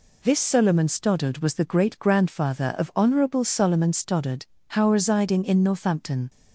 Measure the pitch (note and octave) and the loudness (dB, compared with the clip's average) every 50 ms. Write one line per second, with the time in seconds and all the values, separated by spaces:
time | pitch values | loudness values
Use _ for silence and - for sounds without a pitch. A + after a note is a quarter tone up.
0 | _ _ _ _ _ A3+ D4 - - - - B3 A3+ G3+ F3 E3 D#3+ D3+ - - | _ _ _ _ _ 0 0 0 0 0 2 4 4 4 4 2 2 0 -2 -2
1 | - A3 G3 D#3+ D3+ C3+ C3 D3+ D#3 D3+ - - E3 - - F3 F#3+ A3 - _ | -2 -2 0 0 -2 -4 -4 -2 -2 -2 -2 -2 -4 0 0 0 0 0 -2 _
2 | - G3+ G3 G3 F#3+ E3+ - - D#3 C#3 C3 C3 C3+ B2+ - - F3 - _ - | 0 2 2 2 2 0 0 -2 -4 -4 -2 -2 -4 -4 -2 -4 -6 -4 _ 0
3 | G#3 A#3 C4 C#4+ C#4+ C4 C#4 C4 A#3+ - - - G#3 F3+ F3 E3 E3 E3+ E3+ - | 0 2 2 2 0 0 0 -2 -2 -2 0 0 0 2 2 2 0 0 -2 -4
4 | - - F#3+ E3 C#3 C3+ B2+ C3+ - _ - - _ _ - G#3+ G#3+ G#3+ G#3+ G#3 | -4 -4 -4 -2 -2 -4 -6 -8 -10 _ -20 -20 _ _ -2 0 2 2 2 2
5 | F#3+ G#3+ G#3+ G#3 G3+ F#3 G3 F#3 F#3+ - F#3+ F#3 F#3+ G3 G3 F#3 - F#3+ E3 D#3 | 2 0 0 0 0 0 0 -2 0 2 2 2 2 2 0 -2 -2 -2 -2 -2
6 | - - C#3 B2+ B2 B2+ _ _ _ _ | -4 -6 -4 -4 -4 -8 _ _ _ _